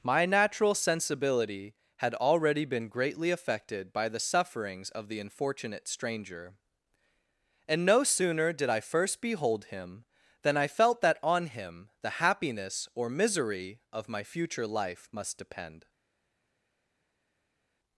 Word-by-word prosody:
My 155 +7 +4
natural 205 +2 +5
sensibility 130 - 0 0.2
had 120 -1 -1
already 155 -2 +3
been 120 -5 -4
greatly 140 +9 -1
affected 110 - -4
by 110 +1 -1
the 115 +1 -7
sufferings 110 - -1
of 110 -1 -11
the 110 -1 -6
unfortunate 115 +2 -6
stranger 95 -7 -6 1.1
and 155 +3 +1
no 210 +8 +7
sooner 170 - +3
did 155 -4 -2
I 110 - +2
first 170 - 0
behold 210 - -1
him, 95 +2 -13 0.4
than 145 0 +3
I 145 0 +3
felt 230 +10 +4
that - - +5
on 175 +3 +2
him 95 - -12
the - - -5
happiness 95 -4 0
or 120 0 -3
Misery 115 - 0
of 110 +2 -8
my 105 -3 -5
future 170 -2 -4
Life 105 -5 -5
must - - -6
depend. 80 -2 -13
125 Hz, 130 wpm, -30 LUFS, 105-165 Hz, 1.1 s, no